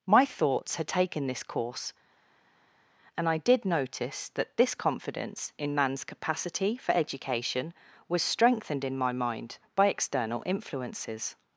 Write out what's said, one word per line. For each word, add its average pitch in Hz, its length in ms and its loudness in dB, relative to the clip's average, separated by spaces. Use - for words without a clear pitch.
My 233 200 8
thoughts - 500 0
had 156 120 -4
taken 180 400 0
this 127 160 -4
course, - 500 -6
and 165 120 0
I 160 100 2
did 240 280 4
notice 143 640 -2
that - 260 -4
this - 180 4
confidence - 840 -4
in 147 160 -2
man's 135 300 0
capacity - 720 -4
for - 160 -2
education 143 840 -2
was 170 140 0
strengthened 220 640 2
in 135 120 -2
my 127 160 2
mind 117 460 -4
by 202 140 6
external 120 580 -2
influences. 127 880 -6